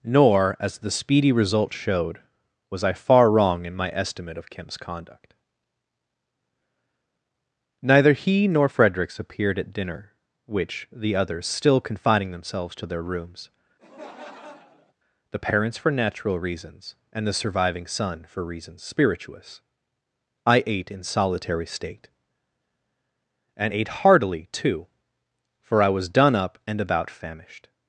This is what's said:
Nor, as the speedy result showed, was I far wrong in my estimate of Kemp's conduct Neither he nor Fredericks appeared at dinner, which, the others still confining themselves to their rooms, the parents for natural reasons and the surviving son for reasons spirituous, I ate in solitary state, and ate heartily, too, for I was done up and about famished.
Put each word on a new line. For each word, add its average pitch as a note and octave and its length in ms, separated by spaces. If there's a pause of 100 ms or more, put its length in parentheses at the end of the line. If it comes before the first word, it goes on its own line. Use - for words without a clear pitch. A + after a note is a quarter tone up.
Nor, A2 560
as G2+ 200
the G#2 120
speedy C#3+ 400
result G#2+ 420
showed, F2 480 (480)
was F#2+ 140
I F#2 100
far B2 360
wrong F#2+ 360
in F2 100
my F#2 160
estimate E2+ 460
of E2 120
Kemp's - 280
conduct - 580 (2500)
Neither C#3 300
he F#3+ 340
nor D3+ 220
Fredericks F#2 500
appeared G2+ 400
at F#2+ 140
dinner, F#2 400 (320)
which, G2 480
the G#2+ 240
others F2+ 300
still C3+ 340
confining G#2 500
themselves F2 460
to - 100
their E2+ 160
rooms, F2 460 (1800)
the G#2+ 80
parents G#2+ 380
for D#3 140
natural G#2+ 480
reasons E2+ 560 (160)
and A2 160
the G2+ 60
surviving F#2 520
son F2 420
for F2+ 180
reasons E2 360
spirituous, - 800 (840)
I A#2+ 200
ate G2+ 260
in F#2+ 120
solitary F2+ 640
state, - 440 (1500)
and G#2 160
ate G#2+ 160
heartily, G2+ 640
too, E2+ 360 (720)
for G#2+ 200
I G2 80
was F#2 200
done C3 260
up F#2+ 220 (100)
and G#2+ 140
about F2 280
famished. - 600 (180)